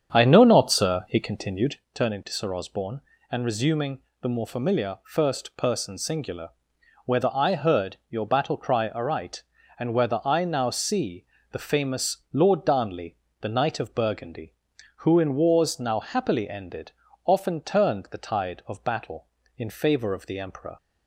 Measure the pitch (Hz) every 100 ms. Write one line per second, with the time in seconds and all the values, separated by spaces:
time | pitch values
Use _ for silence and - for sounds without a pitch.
0 | _ 117 120 175 247 180 - - 95 90
1 | - 110 - 101 - 95 131 - _ -
2 | 120 101 - - 101 90 85 104 95 135
3 | _ _ _ 123 120 107 143 156 143 131
4 | _ _ 123 120 110 123 147 190 98 95
5 | - 175 147 123 - - 127 113 - 95
6 | - 160 - 87 82 _ _ _ _ _
7 | - 123 123 135 151 180 151 131 98 -
8 | _ 113 107 135 - 143 - 123 110 117
9 | 123 143 87 - _ _ _ - 120 117
10 | 120 117 139 156 180 151 127 - - 208
11 | 110 87 _ _ _ - - 147 135 131
12 | - - _ 135 190 175 151 135 110 90
13 | 85 _ _ _ 107 117 151 - 123 -
14 | 110 101 87 82 78 _ _ - - _
15 | 160 170 151 135 165 165 156 - 120 110
16 | - 254 254 143 98 98 92 80 80 _
17 | _ _ - 190 - 165 - 202 190 101
18 | - - - 107 92 85 - 104 - 110
19 | - 82 _ _ _ - 110 - 151 147
20 | 110 95 - 95 95 - - 87 _ _